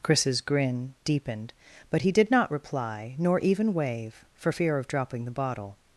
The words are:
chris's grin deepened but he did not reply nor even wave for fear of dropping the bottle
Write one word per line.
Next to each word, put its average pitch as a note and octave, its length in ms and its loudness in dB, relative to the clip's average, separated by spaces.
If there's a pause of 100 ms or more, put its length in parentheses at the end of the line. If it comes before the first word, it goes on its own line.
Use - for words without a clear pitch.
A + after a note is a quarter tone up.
chris's C3+ 380 2
grin C3 520 -2 (120)
deepened A#2+ 480 -4 (380)
but D#3 120 0
he F#3 100 2
did G#3+ 200 4
not B3 200 4
reply B2 680 -6
nor F3 220 4
even G3 340 2
wave A#2+ 500 -4 (140)
for - 140 0
fear D#3+ 280 0
of C3 100 -4
dropping B2+ 360 -4
the A#2+ 80 -6
bottle A#2 460 -6 (200)